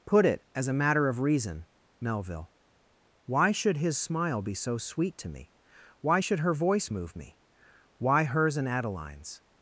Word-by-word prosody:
Put 210 -1 +6
it - - +1
as 130 0 -1
a 130 - -1
matter 145 +1 +3
of 125 -2 -2
reason, 115 - -1 0.3
Melville. 95 -8 -6 0.7
Why 135 +10 +4
should 205 -3 +1
his 160 -1 0
smile 165 -6 -1
be 100 +1 -6
so 120 +5 -2
sweet 165 - -3
to 90 - -8
me, 70 -5 -15 0.5
why 165 +5 +4
should 190 -1 0
her 175 +2 +2
voice 180 - +1
move 90 -5 -7
me! 75 -5 -16 0.6
Why 140 +6 +4
her's 155 +1 +1
and 135 -2 -1
Adeline's? 80 - -6
135 Hz, 170 wpm, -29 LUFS, 100-160 Hz, 0.7 s, Put